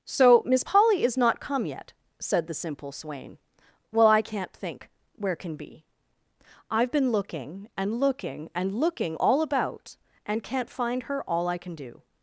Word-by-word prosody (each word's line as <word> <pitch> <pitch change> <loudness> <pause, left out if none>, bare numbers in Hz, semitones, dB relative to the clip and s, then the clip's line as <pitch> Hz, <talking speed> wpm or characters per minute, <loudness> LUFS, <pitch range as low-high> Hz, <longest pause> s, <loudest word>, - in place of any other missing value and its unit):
"So 245 -4 +7
Miss 255 0 +4
Polly 410 - +4
is 245 0 +2
not 240 -2 +3
come 280 -2 -2
yet!" - - -9 0.3
said 165 -2 0
the 165 - -6
simple 145 -3 -3
swain: 150 -2 -7 0.5
"well, 225 0 +6
I 215 0 +7
can't 210 -4 -7
think - - -9 0.3
where 195 -4 -2
can 165 -3 -9
be! 155 - -15 0.9
I've 235 +3 +1
been 270 -4 +2
looking, 195 - -5
and 205 +5 -2
looking, 270 - -2
and 190 +4 -2
looking 295 - -1
all 275 - +3
about, 295 -4 -3 0.3
and 215 +1 -3
can't 250 +3 -4
find 245 0 -3
her 280 0 -4
all 170 +1 -2
I 175 - -1
can 175 -1 -11
do." 135 -6 -13
215 Hz, 170 wpm, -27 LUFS, 170-255 Hz, 0.9 s, So